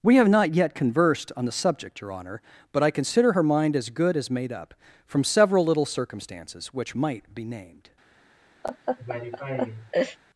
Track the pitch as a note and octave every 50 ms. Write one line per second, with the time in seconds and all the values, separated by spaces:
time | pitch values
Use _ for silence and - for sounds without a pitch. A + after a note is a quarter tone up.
0 | - G#3+ B3 C4 A#3+ G3 G#3 G#3+ G3+ D#3 D#3 F3 F3+ D3 - - C#3+ A#2+ A2+ D3+
1 | F3 E3 C#3+ - - - - - B2 A#2+ - - - F#3 D3 - - F#2 _ -
2 | G#2 G2+ F#2+ F#2 F2+ F2+ G2+ A2+ _ - - - _ _ - C#3+ D3 D3+ - -
3 | C3+ - - A#3 A#3+ B3 F3+ F#3 D#3+ D3+ D3 D3+ D#3 D#3 D3 C#3 A2+ A2+ A#2 D3+
4 | E3 F3+ F3 D3+ B2+ - B2+ B2 B2+ A#2+ A#2+ F#2 D#2+ _ - _ _ - _ _
5 | _ _ - D3 C3+ - - G#3+ G#3+ F#3+ G3 F#3+ E3+ E3 D#3+ D#3 C#3+ - - -
6 | B2 - - G#2 - - G2 F2 E2+ - - F2+ - - - C3 A#2 - - A#2+
7 | D3 D#3 C3 G2 _ _ G#2 A#2+ A2 A2+ A#2+ G#2+ F#2 F2 D#2+ D#2 _ - _ _
8 | _ _ _ _ _ _ _ _ _ _ _ _ - - B3+ _ _ - B3+ -
9 | A2+ A2+ - - - - - - C#3 C3+ C3 B2+ B2+ A#2 A2 A2 - - - F3
10 | B3+ - - _ _ _ _